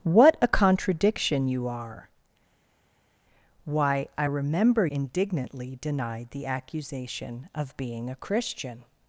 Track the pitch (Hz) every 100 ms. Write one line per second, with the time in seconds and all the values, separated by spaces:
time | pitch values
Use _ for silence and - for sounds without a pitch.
0 | 165 185 294 - 240 - 196 185 - 165
1 | 208 - - 139 131 127 123 120 117 -
2 | - _ _ _ _ _ _ _ _ _
3 | _ _ _ _ _ _ - 151 143 139
4 | - - 147 143 139 160 233 233 170 143
5 | 139 - 196 170 127 131 127 131 151 143
6 | 117 113 117 139 135 131 - 156 - 135
7 | 123 - 127 120 135 - 139 - 127 117
8 | 123 131 - 208 - - 127 117 - _